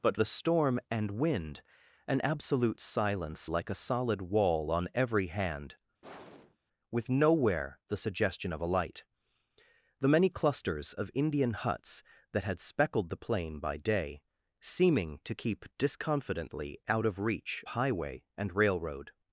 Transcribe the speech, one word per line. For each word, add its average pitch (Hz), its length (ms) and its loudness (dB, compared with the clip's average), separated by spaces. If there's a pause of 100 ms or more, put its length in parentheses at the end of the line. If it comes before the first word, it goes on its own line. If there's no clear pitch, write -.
But 104 160 2
the 107 100 4
storm 147 560 2 (100)
and 107 220 -2
wind, 101 500 -2 (460)
an 135 140 0
absolute 135 580 2
silence 95 720 0
like 82 240 0
a 98 120 0
solid 120 400 0
wall 87 500 2
on 87 240 0
every 113 320 0
hand, 80 480 -6 (1160)
with 117 180 -2
nowhere 127 720 2 (100)
the 104 80 -2
suggestion 95 560 -2
of 78 80 -6
a 85 60 -2
light, 87 380 -2 (960)
the 135 80 4
many 170 200 6
clusters 95 640 0
of 98 200 -6
Indian 143 400 0
huts - 500 -2 (300)
that 101 120 0
had 95 160 -2
speckled 117 480 0
the - 80 -4
plain 82 420 -4
by 76 180 -4
day 76 460 -2 (380)
seeming 104 600 2
to - 140 -6
keep - 300 -4 (120)
disconfidently 85 960 -2 (140)
out 110 180 2
of 98 140 -2
reach - 460 -4
highway 90 560 -4 (140)
and 95 180 -4
railroad. 82 600 2 (200)